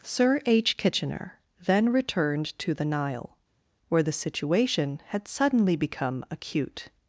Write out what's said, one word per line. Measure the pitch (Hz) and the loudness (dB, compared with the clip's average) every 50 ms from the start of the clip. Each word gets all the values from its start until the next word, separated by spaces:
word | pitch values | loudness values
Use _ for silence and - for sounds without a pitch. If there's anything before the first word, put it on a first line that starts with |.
| - | -12
Sir | - - - 247 254 269 294 - | -8 0 2 4 4 4 2 2
H. | 240 226 226 226 - - | 4 4 4 4 0 -2
Kitchener | - - 185 - - 156 139 - - - - - _ _ _ _ _ - | 0 0 0 0 0 -4 -4 -6 -6 -10 -12 -16 _ _ _ _ _ 0
then | - 185 208 226 240 | 2 2 4 4 4
returned | 240 262 254 - - 185 151 147 147 151 156 - - - | 2 0 0 0 -2 0 0 0 0 -2 -4 -6 -8 -8
to | - - 151 | -4 -4 -2
the | - 147 | -2 -2
Nile, | 151 151 147 143 139 127 120 - - _ _ _ _ _ _ _ _ _ _ _ _ | -2 -2 -2 -2 -4 -4 -6 -10 -12 _ _ _ _ _ _ _ _ _ _ _ _
where | 165 165 | 2 2
the | 151 156 | 2 2
situation | 147 - - 156 - - 170 147 165 208 254 247 - - 147 143 139 147 - - | -2 -4 -6 -6 -6 -4 -2 0 2 2 2 2 0 0 -2 -2 -4 -8 -8 -6
had | - 208 208 - | -6 -6 -6 -8
suddenly | - - 277 285 269 240 208 190 175 | -2 0 0 2 4 4 4 4 2
become | 147 147 147 - - 147 127 131 127 123 _ | 2 0 -4 -2 -4 -4 -4 -4 -6 -8 _
acute. | 156 - - - - 151 131 - _ - - - _ _ _ | -12 -12 -12 -4 -2 -2 -2 -2 _ -16 -16 -16 _ _ _